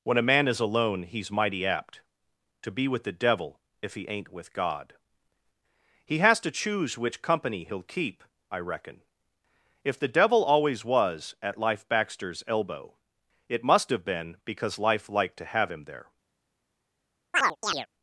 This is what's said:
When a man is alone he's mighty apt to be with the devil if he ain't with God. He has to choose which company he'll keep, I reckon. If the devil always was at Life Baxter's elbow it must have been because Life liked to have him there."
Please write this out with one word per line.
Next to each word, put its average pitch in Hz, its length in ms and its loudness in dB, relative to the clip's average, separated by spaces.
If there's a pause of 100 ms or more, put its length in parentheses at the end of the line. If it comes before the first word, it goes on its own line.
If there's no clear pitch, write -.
When 120 140 2
a 120 100 2
man 139 200 4
is 117 120 0
alone 110 440 0
he's 92 260 -8
mighty 104 360 0
apt 90 360 -4 (640)
to 117 80 -8
be 131 160 -2
with 123 160 -2
the 104 80 -6
devil 90 480 0 (220)
if 104 140 -10
he 101 120 -10
ain't 104 240 -8
with 87 220 -14
God. 78 400 -4 (1120)
He 156 140 -2
has 214 220 6
to 160 100 -4
choose 190 460 -4
which 120 260 -4
company 120 400 -2
he'll 95 180 -6
keep, - 420 -8 (280)
I 92 80 -6
reckon. 87 420 -8 (840)
If 139 140 -2
the 143 100 -2
devil 202 360 4
always 143 420 2
was 101 560 0
at 101 160 -4
Life 110 300 -2
Baxter's 107 600 -2
elbow 95 480 -4 (520)
it 117 160 -2
must 160 260 4
have 95 160 0
been 85 380 -6
because 110 360 -6
Life 107 280 2
liked 101 300 0
to 85 80 -12
have 104 260 0
him 78 120 -10
there." 71 280 -16 (1900)